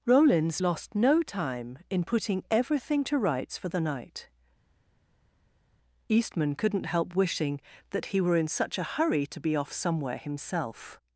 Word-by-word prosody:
Rollins 235 - +6
lost 180 +2 -1
no 275 +10 +5
time 130 - -5
in 180 -3 0
putting 210 -3 -1
everything 280 +5 +2
to 290 - +1
rights 165 - -1
for 180 - -6
the 180 0 -1
night, 145 -6 -5 1.8
Eastman 170 -10 +1
couldn't 210 0 0
help 170 +2 -1
wishing 155 -7 +1 0.3
that 200 - -3
he 195 - 0
were 175 -2 +3
in 160 -1 +2
such - - -1
a - - -1
hurry 305 - +1
to 160 - -10
be 155 +1 0
off 145 0 -2
somewhere 155 -8 -2
himself. 145 - -6
175 Hz, 150 wpm, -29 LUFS, 150-220 Hz, 1.8 s, Rollins